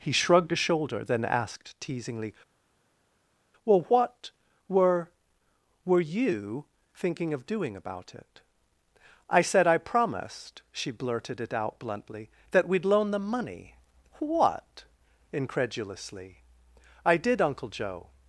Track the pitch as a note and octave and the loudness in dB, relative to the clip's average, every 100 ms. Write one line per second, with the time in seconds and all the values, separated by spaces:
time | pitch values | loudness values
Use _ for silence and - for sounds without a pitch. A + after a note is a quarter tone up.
0 | D#3 - - F3 E3 F3 - E3 D3+ G#2+ | 0 -2 6 4 6 -2 0 0 0 -6
1 | - A#2+ A2+ A#2+ G#2+ - - - - B2+ | -2 -2 2 0 -2 -10 -20 -16 -10 -8
2 | A#2 A2+ A2 - _ _ _ _ _ _ | -8 -8 -10 -12 _ _ _ _ _ _
3 | _ _ _ _ _ _ - F#3+ D3+ B3 | _ _ _ _ _ _ 4 4 6 4
4 | A#3+ _ - _ _ _ _ F#3+ F#3 F3 | 4 _ -20 _ _ _ _ 4 4 4
5 | E3 _ _ _ _ _ _ _ F3 F3+ | -2 _ _ _ _ _ _ _ 2 2
6 | D#3+ F#3+ B3+ A2 G2+ B2 - _ _ - | 2 -2 0 -2 -4 -8 -10 _ _ -6
7 | F3+ E3 E3+ C#3+ B2 G#3+ D3 F#2+ F#2+ F#2 | -4 -2 -4 -4 -6 -6 -4 -8 -10 -12
8 | - - - - _ _ _ _ _ _ | -14 -20 -20 -20 _ _ _ _ _ _
9 | - _ - F3 E3+ G3 E3+ E3 - A#3+ | -20 _ 2 2 4 4 4 2 2 0
10 | A3+ F#2+ - - - - _ - D3+ A2 | 0 -4 -8 -16 -18 -20 _ -10 -10 -6
11 | B2+ A#2 - A#2+ A2+ A#2 A2 _ A#2+ G#2 | -4 -4 -6 -10 -6 -4 -4 _ -8 -8
12 | - G#2+ A2 _ _ F#3 F3 F#3 F#3 G#3 | -10 -14 -16 _ _ 2 4 0 2 2
13 | G#3 G3+ G3 B3 D#3 F2+ - _ _ _ | 2 -2 -4 -6 -6 -12 -18 _ _ _
14 | _ - D4+ E4 G#2 E2 _ - - _ | _ -8 -4 2 2 0 _ -20 -20 _
15 | _ _ _ D#3+ C3 D3+ A#2+ - G2+ F#2 | _ _ _ -6 -4 -2 -2 -4 -8 -10
16 | - G2 F#2+ - _ _ _ _ _ - | -14 -14 -16 -20 _ _ _ _ _ -2
17 | - E3+ A#3+ A#3+ D#3+ C3 A#2 - G#2 F2+ | 2 2 2 2 0 0 -10 -8 -8 -8
18 | - _ | -14 _